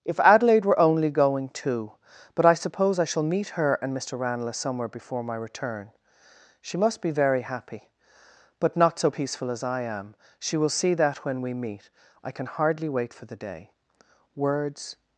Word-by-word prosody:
"If 170 Hz, -, -5 dB
Adelaide 220 Hz, +1 st, +8 dB
were 200 Hz, -, +4 dB
only 160 Hz, -2 st, +5 dB
going, 140 Hz, -2 st, +2 dB
too! 120 Hz, -6 st, -5 dB, 0.4 s
But 165 Hz, -, 0 dB
I 170 Hz, 0 st, +9 dB
suppose 195 Hz, +3 st, 0 dB
I 170 Hz, -, +3 dB
shall 160 Hz, -, -1 dB
meet 185 Hz, +6 st, -2 dB
her 150 Hz, -5 st, +1 dB
and 130 Hz, 0 st, -3 dB
Mister 130 Hz, 0 st, -6 dB
Ranelagh 120 Hz, -2 st, -4 dB
somewhere 125 Hz, -4 st, -4 dB
before 120 Hz, +2 st, -8 dB
my 115 Hz, -1 st, -6 dB
return. 115 Hz, -2 st, -8 dB, 0.7 s
She -, -, -9 dB
must 220 Hz, +4 st, 0 dB
be 170 Hz, -, -1 dB
very 135 Hz, -4 st, +2 dB
happy. 125 Hz, -3 st, -11 dB, 0.7 s
But 165 Hz, 0 st, 0 dB
not 170 Hz, -1 st, +5 dB
so -, -, +2 dB
peaceful 130 Hz, -3 st, -5 dB
as 120 Hz, -, -7 dB
I 125 Hz, 0 st, -3 dB
am. 105 Hz, -3 st, -8 dB, 0.2 s
She 160 Hz, -, -2 dB
will 155 Hz, -1 st, +1 dB
see 180 Hz, +5 st, +2 dB
that 150 Hz, -4 st, 0 dB
when 130 Hz, -2 st, -4 dB
we 125 Hz, 0 st, -5 dB
meet. 110 Hz, -5 st, -9 dB, 0.3 s
I -, -, -8 dB
can 135 Hz, -, -9 dB
hardly 155 Hz, +2 st, -1 dB
wait 120 Hz, -4 st, -3 dB
for -, -, -18 dB
the -, -, -14 dB
day." -, -, -13 dB, 0.6 s
Words 145 Hz, +1 st, -3 dB
140 Hz, 185 wpm, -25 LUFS, 125-165 Hz, 0.7 s, I